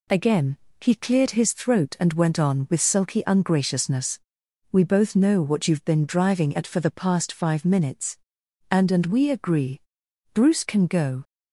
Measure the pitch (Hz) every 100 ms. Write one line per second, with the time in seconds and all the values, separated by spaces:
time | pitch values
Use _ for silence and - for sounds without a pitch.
0 | _ 190 233 202 135 139 - _ - 226
1 | - 254 262 220 226 - - 233 143 -
2 | 175 160 170 165 143 135 135 165 - 202
3 | 185 220 - 196 185 160 131 131 - 131
4 | - - _ _ _ _ _ 190 175 196
5 | 214 190 196 202 143 151 - 151 - 156
6 | 147 175 190 185 147 175 - 175 160 -
7 | 185 175 - - 165 156 175 190 139 -
8 | - - _ _ _ _ _ 190 185 185
9 | 170 233 285 262 - 156 131 135 _ _
10 | _ _ _ 214 277 320 - 214 175 180
11 | 139 131 - _ _